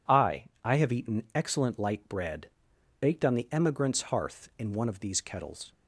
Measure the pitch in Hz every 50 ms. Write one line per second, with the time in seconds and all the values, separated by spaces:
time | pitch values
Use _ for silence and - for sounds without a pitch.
0 | _ - 135 139 127 92 73 69 - - _ _ - 113 131 147 151 120 120 123
1 | - - 110 107 - _ _ 156 160 - - 151 135 123 - - 104 101 107 -
2 | _ _ 104 95 87 80 76 80 - - _ _ _ _ _ _ _ _ _ _
3 | - 143 165 - - 135 123 120 120 - - 156 170 160 139 131 143 135 123 -
4 | - - - 110 78 - - - - - _ - 113 104 101 107 117 117 101 98
5 | - 98 95 - - - - 90 78 71 - - - - _ _ _